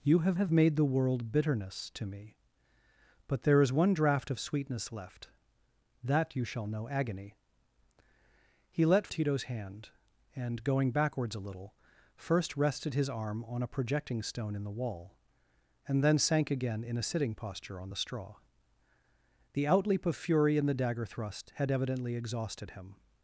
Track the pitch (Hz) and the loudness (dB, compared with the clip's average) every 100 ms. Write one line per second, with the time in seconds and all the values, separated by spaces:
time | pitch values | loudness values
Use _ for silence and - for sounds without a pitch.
0 | 139 165 170 175 196 160 160 151 147 131 | 6 4 4 2 4 6 6 4 2 4
1 | 131 127 113 143 151 120 95 - - - | 2 0 0 0 2 0 -2 -10 -14 -8
2 | 101 101 107 _ _ _ _ _ _ _ | -8 -8 -14 _ _ _ _ _ _ _
3 | _ _ - 135 151 143 135 135 190 165 | _ _ -4 0 6 6 6 4 4 4
4 | 151 139 - 123 - 147 139 120 - 110 | 4 2 -2 -6 -2 -4 -2 -6 -6 -8
5 | 92 - - _ _ _ _ _ _ _ | -10 -16 -20 _ _ _ _ _ _ _
6 | 120 147 156 127 120 120 104 107 117 139 | 0 0 0 -4 -4 -4 -4 -6 -4 -2
7 | 123 95 101 _ _ _ _ _ _ _ | -2 -6 -10 _ _ _ _ _ _ _
8 | _ _ _ _ _ _ _ - 160 196 | _ _ _ _ _ _ _ 0 4 4
9 | - - 147 139 - 117 98 104 - _ | 2 -4 -2 -2 -4 -8 -8 -14 -18 _
10 | _ _ _ - 120 117 139 135 131 135 | _ _ _ -8 -6 -4 0 2 2 2
11 | 151 - 117 104 98 92 98 _ _ _ | 0 -2 -6 -6 -8 -10 -14 _ _ _
12 | _ _ - 170 165 139 147 - 151 131 | _ _ 0 2 2 0 0 0 -2 0
13 | 139 117 110 107 113 120 123 - 120 143 | -2 -2 -4 -4 -4 -4 -4 -2 -2 -2
14 | - 117 - - 107 101 104 104 123 87 | -2 -4 -4 -6 -4 -4 -6 -4 -6 -6
15 | 87 _ _ _ _ _ _ _ - 139 | -12 _ _ _ _ _ _ _ 0 4
16 | 147 156 - 156 147 139 123 110 117 120 | 6 4 4 2 2 -2 -2 -4 -4 -4
17 | - 170 131 107 107 95 - 92 95 98 | -2 -2 -2 -2 -8 -10 -12 -10 -8 -8
18 | - 120 95 - _ _ _ _ _ _ | -6 -8 -10 -18 _ _ _ _ _ _
19 | _ _ _ _ _ - 143 190 196 190 | _ _ _ _ _ -2 4 4 4 0
20 | 175 - - 156 151 151 143 135 123 117 | 0 -2 2 4 6 4 2 2 0 -2
21 | 113 - 107 - - - 139 135 131 131 | -6 -6 -8 -8 -16 -4 0 0 0 -2
22 | 123 120 117 117 110 - 98 - 92 98 | -4 -4 -4 -6 -6 -8 -12 -12 -16 -18
23 | _ _ | _ _